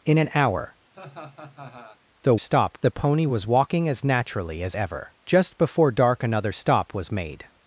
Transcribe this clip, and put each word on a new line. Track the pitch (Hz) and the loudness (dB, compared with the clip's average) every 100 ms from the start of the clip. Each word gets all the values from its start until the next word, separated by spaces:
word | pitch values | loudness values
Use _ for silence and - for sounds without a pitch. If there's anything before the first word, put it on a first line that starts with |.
In | - 156 | 4 2
an | 151 | 4
hour, | 147 135 90 - _ _ - 175 143 147 147 147 - 135 123 113 - _ _ | 2 2 0 -6 _ _ -20 -18 -18 -20 -20 -20 -20 -20 -20 -20 -20 _ _
though | 135 113 | 2 2
stop, | - 143 98 - | 2 0 0 0
the | 131 | -4
pony | - 143 151 156 | 0 0 0 0
was | 117 101 | -2 2
walking | 123 139 170 165 | 2 2 0 -2
as | 131 | -2
naturally | 139 127 117 104 85 82 | 0 0 -2 -6 -6 -6
as | 92 | -6
ever. | 196 196 - - _ - | -4 -4 -6 -12 _ 0
Just | 175 185 - | 2 2 -2
before | 160 - 151 | -2 2 2
dark | 107 123 123 | 4 2 2
another | 120 110 101 | -2 -2 -2
stop | - - 120 87 | -4 0 0 0
was | 101 87 | -8 -6
made. | 101 80 69 - _ | -6 -6 -12 -20 _